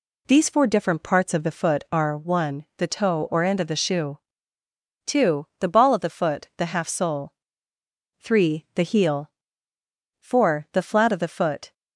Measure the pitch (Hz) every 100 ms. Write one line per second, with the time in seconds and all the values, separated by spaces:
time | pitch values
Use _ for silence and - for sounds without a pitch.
0 | _ _ - 277 320 302 262 208 202 165
1 | - 185 185 165 156 - 175 147 - 165
2 | 151 151 160 175 151 139 - _ 175 -
3 | 196 165 - 165 180 196 160 156 - 180
4 | 147 147 _ _ _ _ _ _ _ _
5 | - 285 220 147 151 _ 185 214 269 220
6 | 170 - 170 143 - - 170 175 165 -
7 | 175 143 147 _ _ _ _ _ _ _
8 | _ _ - 220 170 156 _ - 170 214
9 | 170 143 151 _ _ _ _ _ _ _
10 | _ _ - 247 196 151 - 190 - 214
11 | 233 175 165 - 170 143 - _ _